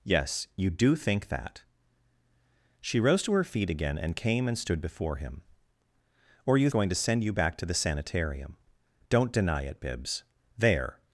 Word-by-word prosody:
"Yes, - - +1
you 95 0 0
do 120 - +4
think 105 -10 -1
that!" - - -8 1.2
She 120 - 0
rose 145 - +5
to 210 - 0
her 195 -1 +4
feet 105 - -3
again 75 -2 -2
and 80 +1 -4
came 115 +4 0
and 120 -1 -1
stood 90 -9 -2
before - - -5
him. - - -11 1.0
"Or 130 +1 +5
you 140 +1 +5
going 105 -6 +2
to 90 - -1
send 115 +5 +2
you 105 - 0
back 85 -4 +1
to - - -6
the 90 - -3
sanitarium. 75 -3 -2 0.5
Don't 120 0 +4
deny 90 - +1
it, 70 0 -10
Bibbs. 65 0 -5 0.3
There! - - +2
100 Hz, 175 wpm, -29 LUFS, 80-120 Hz, 1.2 s, rose